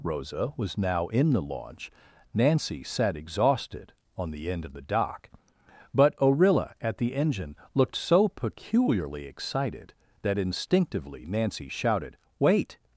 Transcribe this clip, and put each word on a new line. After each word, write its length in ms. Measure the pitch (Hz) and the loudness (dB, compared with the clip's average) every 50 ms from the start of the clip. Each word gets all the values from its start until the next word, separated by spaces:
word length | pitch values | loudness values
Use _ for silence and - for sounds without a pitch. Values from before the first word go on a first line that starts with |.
| - | -2
Rosa 500 | 85 78 71 67 - 76 76 104 143 - | -2 -4 -4 -4 -6 -4 -4 -4 -4 -2
was 200 | - 110 90 - | -4 -4 -4 -2
now 300 | 107 98 92 90 87 85 | -2 0 0 0 0 -2
in 240 | 90 107 120 147 160 | 0 2 2 4 4
the 100 | 135 98 | 2 2
launch, 500 | 76 71 69 62 57 57 - - - - _ - - - _ - _ _ - | 0 -2 -6 -8 -8 -12 -14 -16 -16 -18 _ -20 -20 -20 _ -20 _ _ 0
Nancy 500 | 107 117 143 160 151 - - - 69 - | 2 4 4 4 2 0 -4 -8 -8 -8
sat, 320 | - - - 117 104 87 | -8 -2 0 0 0 -2
exhausted, 800 | 76 78 82 82 101 110 135 135 - - - - - - - _ _ _ _ _ | -4 -10 -8 -2 2 2 2 2 0 -4 -10 -12 -14 -14 -16 _ _ _ _ _
on 140 | - 90 80 | -6 -6 -6
the 180 | 78 76 76 87 | -6 -6 -4 -4
end 160 | 92 85 78 | -4 -4 -6
of 80 | 73 67 | -8 -12
the 80 | 71 | -14
dock, 480 | 71 76 101 113 104 - - - - - - - _ _ _ _ _ - - - - _ - | -6 -2 0 0 0 0 -4 -14 -18 -20 -20 -20 _ _ _ _ _ -20 -20 -20 -20 _ 4
but 220 | 113 139 147 - | 4 4 4 4
Orilla, 560 | - 139 135 139 147 180 202 180 117 82 - - _ | 4 4 4 6 6 6 6 6 4 2 -2 -8 _
at 160 | - 113 110 | -4 -4 -2
the 180 | - 110 120 127 | 0 -2 -2 0
engine, 400 | 135 151 165 123 98 85 73 73 - - - _ | 0 0 0 0 -2 -4 -8 -10 -16 -20 -4 _
looked 220 | 139 131 - - | 2 2 2 0
so 320 | - - - 170 185 214 | -10 2 4 4 4 4
peculiarly 1000 | 202 _ - - 110 - - - - - 233 254 233 123 95 78 71 73 73 71 | 2 _ -4 -6 -6 -6 -8 -6 0 2 2 4 4 2 0 0 -2 -6 -8 -8
excited 680 | 69 65 - - - - 135 139 117 - - 98 - _ _ _ _ _ _ | -10 -12 -12 -12 -4 -4 -2 -2 -2 -6 -8 -16 -18 _ _ _ _ _ _
that 160 | - 104 98 | -4 -2 0
instinctively 880 | 101 95 92 - - - _ - 190 180 - - 92 71 71 69 64 - | 0 0 -2 -2 -4 0 _ 2 2 2 0 -2 -6 -6 -6 -14 -12 -8
Nancy 440 | 82 98 110 113 104 - - 69 67 | -4 -2 -2 -2 -2 -4 -8 -12 -12
shouted: 480 | - - - 120 107 92 76 64 - _ _ _ _ _ | -10 -2 0 0 0 0 -2 -8 -14 _ _ _ _ _
"Wait! 400 | 135 156 202 208 - - - _ _ _ _ | 2 4 4 2 0 -4 -10 _ _ _ _